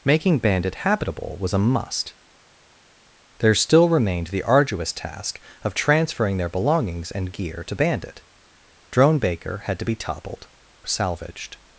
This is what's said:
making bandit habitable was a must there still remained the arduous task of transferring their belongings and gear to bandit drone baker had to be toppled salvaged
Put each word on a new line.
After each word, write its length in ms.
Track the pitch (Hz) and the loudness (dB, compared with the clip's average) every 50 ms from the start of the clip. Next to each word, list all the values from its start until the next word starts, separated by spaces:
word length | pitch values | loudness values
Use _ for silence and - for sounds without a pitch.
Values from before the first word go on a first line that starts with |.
| _ | _
making 360 | 139 147 160 - 190 165 123 | 2 2 2 4 2 2 4
bandit 360 | - 107 95 92 87 95 - | 4 2 2 2 0 -2 -4
habitable 640 | - - 190 208 - - 87 80 - - - - 85 | -2 -2 0 0 0 -2 -6 -6 -6 -8 -10 -6 -6
was 140 | 95 90 - | -4 0 0
a 60 | 98 | 2
must 540 | 101 117 131 113 - - - - - - - _ _ _ _ _ _ _ _ _ _ _ _ _ _ _ _ _ _ _ _ _ _ _ _ | 2 2 0 0 -4 -4 -6 -8 -8 -8 -12 _ _ _ _ _ _ _ _ _ _ _ _ _ _ _ _ _ _ _ _ _ _ _ _
there 160 | - - 110 107 | 2 4 4 4
still 340 | - - - 160 165 170 | 4 4 6 6 6 6
remained 400 | 170 165 151 113 98 90 87 85 | 6 4 2 2 2 0 -2 -4
the 140 | 80 98 95 | -2 -4 -4
arduous 500 | - - 123 139 143 - 110 85 82 - | 2 4 4 4 4 2 -2 -6 -6 -6
task 480 | - - - - 76 - - - - - - - - - - | -6 -8 -10 -10 -10 -10 -10 -10 -12 -12 -20 -20 -20 -6 -6
of 100 | 107 - | -4 -4
transferring 640 | - - - 147 156 165 156 - - 113 98 98 | 0 2 2 4 4 2 0 0 0 0 0 2
their 120 | 92 87 82 | 0 -2 -2
belongings 640 | 80 92 101 135 160 170 127 92 82 85 85 - | -2 0 0 2 2 2 0 -2 -4 -6 -8 -6
and 200 | - 101 92 90 | -4 -4 -4 -4
gear 320 | 90 - 95 80 - - 85 | -4 -6 -6 -6 -6 -8 -8
to 80 | - 101 | -8 -2
bandit 480 | 92 147 170 147 92 - - - - - _ _ _ _ _ _ _ _ _ _ _ _ _ | 0 0 0 0 -4 -6 -10 -14 -20 -20 _ _ _ _ _ _ _ _ _ _ _ _ _
drone 300 | - 127 131 151 160 143 | 4 4 6 6 6 4
baker 380 | 113 92 87 - - 90 90 101 - | 2 0 -2 -2 -6 -8 -8 -6 -4
had 120 | - 95 - | -4 -4 -2
to 60 | 104 | -2
be 100 | 113 113 | -4 -4
toppled 520 | - - - 76 - - - - - - - _ _ _ _ _ _ - | -4 -4 -6 -6 -6 -8 -12 -12 -12 -14 -20 _ _ _ _ _ _ -8
salvaged 680 | - - - 107 92 87 82 - - - - - - - - - _ _ | -8 -2 -2 0 -2 -2 -4 -8 -12 -12 -14 -14 -16 -16 -20 -20 _ _